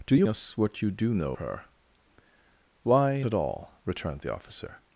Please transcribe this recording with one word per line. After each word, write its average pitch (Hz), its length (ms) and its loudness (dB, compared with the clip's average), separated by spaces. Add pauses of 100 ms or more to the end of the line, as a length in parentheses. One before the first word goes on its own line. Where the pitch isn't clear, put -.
Do 131 100 4
you 156 140 6
us - 300 -4
what 107 240 0
you 107 100 0
do 110 220 0
know 73 240 0
her?" 53 300 -8 (1160)
"Why, 139 400 4
at 110 100 0
all," - 500 -4
returned 78 360 -4
the 57 140 -4
officer. - 480 -10 (140)